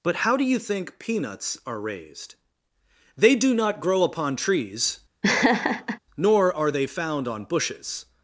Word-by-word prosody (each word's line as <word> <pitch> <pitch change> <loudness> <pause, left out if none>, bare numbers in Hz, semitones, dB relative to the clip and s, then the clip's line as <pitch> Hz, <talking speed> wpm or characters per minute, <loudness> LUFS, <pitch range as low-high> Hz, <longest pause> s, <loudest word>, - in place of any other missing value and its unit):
But 175 +1 0
how 235 +4 +3
do 275 - +1
you 260 -2 +1
think 205 -6 -6
peanuts 225 -2 -4
are 115 -4 -7
raised? 100 -7 -10 0.8
They 225 +5 +7
do 265 +1 +3
not 215 -3 0
grow 185 +3 +2
upon 155 -5 -1
trees, 115 - 0 1.2
nor 195 -3 +4
are 155 0 0
they 140 -2 -1
found 150 -4 -4
on 110 -3 -7
bushes. - - -4
175 Hz, 145 wpm, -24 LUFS, 135-215 Hz, 1.2 s, They